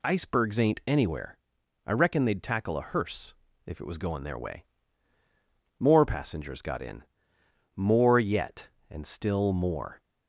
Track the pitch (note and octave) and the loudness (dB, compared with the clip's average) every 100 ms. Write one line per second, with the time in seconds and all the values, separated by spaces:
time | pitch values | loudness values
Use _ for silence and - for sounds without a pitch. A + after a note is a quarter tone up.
0 | C3+ F#3 - B2+ A2 G#2+ A2 G#2+ - D3 | -2 -2 0 2 2 2 2 2 0 2
1 | G2+ C#2 G1+ - _ _ _ _ - A2+ | 2 -2 -10 -16 _ _ _ _ -4 0
2 | E3+ D#3 B2 G2+ - A2+ - D2+ - F3+ | 2 2 0 0 -4 -6 -2 -6 -4 -4
3 | - - - _ _ _ - E2+ - D#2+ | -4 -10 -14 _ _ _ -14 -12 -10 -6
4 | F2 D2+ C#2+ B1 A1 G1+ _ _ _ _ | -4 -4 -6 -8 -8 -12 _ _ _ _
5 | _ _ _ _ _ _ _ _ B2+ D#3+ | _ _ _ _ _ _ _ _ 6 6
6 | D3 D2 - D#2+ C#2+ C2 - C2 B1 G#1 | 6 0 -6 -10 -10 -10 -8 -8 -8 -12
7 | _ _ _ _ _ _ _ - G2 A2+ | _ _ _ _ _ _ _ -4 2 4
8 | B2 A#2+ G#2 G#2 - - - _ _ D2+ | 6 4 4 0 -2 -10 -20 _ _ -12
9 | D2+ - G#2+ G2+ G2+ F#2 F2+ D#2+ A#1 - | -10 -4 -2 2 2 2 0 -2 -6 -12
10 | _ _ | _ _